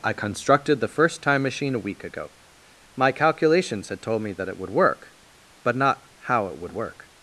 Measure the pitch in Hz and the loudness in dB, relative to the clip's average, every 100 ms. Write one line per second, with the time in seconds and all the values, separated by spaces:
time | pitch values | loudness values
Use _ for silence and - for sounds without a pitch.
0 | 110 107 104 95 - 147 - 139 110 - | -2 -2 -4 -2 4 4 4 0 0 2
1 | 165 - 147 139 135 - 139 123 101 92 | 0 2 0 0 0 -2 -4 -4 -4 -8
2 | 87 - 76 - - - - - - - | -10 -12 -12 -16 -20 -20 -20 -20 -16 0
3 | 131 131 156 156 156 170 180 104 92 95 | 2 4 2 4 4 4 0 -6 -6 -8
4 | - 110 107 92 92 90 92 120 185 - | -2 -2 -4 -6 -8 -8 -4 2 2 0
5 | - - - - - - 123 120 135 - | -12 -20 -20 -20 -20 -4 -2 2 0 0
6 | - - - 123 98 71 85 87 101 - | -8 -14 0 0 0 -6 -10 -8 -8 -10
7 | - - | -20 -20